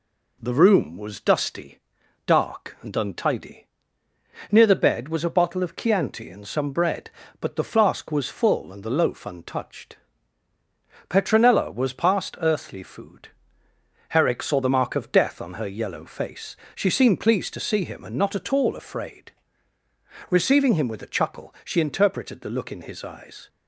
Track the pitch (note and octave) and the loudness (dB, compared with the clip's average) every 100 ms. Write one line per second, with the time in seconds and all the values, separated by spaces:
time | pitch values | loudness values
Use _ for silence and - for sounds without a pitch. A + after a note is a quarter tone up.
0 | _ _ _ _ A#2+ B2 F#3+ F#3 D#2 E2+ | _ _ _ _ -2 6 6 6 2 -8
1 | G#2+ G2+ - F#3 - - C#2+ - _ _ | -10 -4 0 2 0 -8 -16 -20 _ _
2 | _ _ - D#3+ - - - - A2 G#2+ | _ _ 2 2 2 -8 -16 -14 -6 -4
3 | G#2 F2+ D#3+ A#2+ D2+ - _ _ _ _ | -4 -2 -2 -2 -8 -18 _ _ _ _
4 | _ _ _ - - G#3+ G#3+ F3 D3 G2+ | _ _ _ -20 2 6 6 6 4 2
5 | C#3 D#3+ E3 F3 F3 F#3 F3+ - A3+ G3+ | -4 -2 0 2 0 0 -4 -2 0 0
6 | C3 - - C3+ - D3+ C#3+ C#3 F3 A2+ | 0 -4 -14 -14 -6 -4 -2 0 0 -2
7 | - - - _ - - - A3 G3+ - | -10 -20 -20 _ -6 -4 0 4 4 2
8 | - D3+ - - A3 A#2 D2+ G2+ G#2 C#3+ | -2 -2 -2 0 2 2 -2 -10 -2 0
9 | D#3 - G2+ F2 - D#3+ - - - - | 0 -2 -12 -12 -8 -8 -8 -18 -20 -20
10 | _ _ _ _ _ _ _ _ _ - | _ _ _ _ _ _ _ _ _ -20
11 | _ F#3 F#3+ A3 A#3+ F#3 D#2 G2 C3 - | _ 0 4 6 6 4 0 -2 -4 0
12 | F3+ G3 - - E3 D3+ - G2 F#2 - | 0 0 -4 -2 0 0 -4 -14 -12 -16
13 | E2 - - _ _ _ _ _ _ _ | -18 -20 -20 _ _ _ _ _ _ _
14 | _ E3 C#3 B2 - C#3 C3 C3 B2 D3 | _ 2 2 -2 -2 0 2 2 0 -2
15 | A2+ G3 C3 - F2 F2+ G#2 G2+ G#2+ D#2+ | 2 2 2 -4 -10 -6 -8 -4 -6 -8
16 | D#2+ - F#2+ - - - - - F#3+ - | -14 -8 -8 -8 -16 -16 -20 -4 -4 2
17 | B3+ F#3 A3 G#3+ - - - G#3+ D3+ G#2+ | 2 4 2 0 -2 -10 -4 -4 -4 -8
18 | G2+ A#2 F#3+ G3 - C#4 A#3 D#2+ - A#2 | -8 -2 -2 -2 -2 0 0 -2 -10 -8
19 | F#2+ - - _ _ _ _ _ _ _ | -8 -12 -20 _ _ _ _ _ _ _
20 | _ - - F3+ - C#4 C4+ E3 B2 A2 | _ -20 0 0 4 2 4 2 0 -4
21 | - - D#3+ - - - - E3+ D3+ - | -8 -4 -4 -4 -18 -20 -4 -2 -2 2
22 | G3 - - - G#2+ A#2+ - F#2+ F2 F2+ | 0 0 -10 -10 -6 -6 -6 -10 -10 -12
23 | F#2+ D#2+ - - - _ | -12 -14 -18 -20 -20 _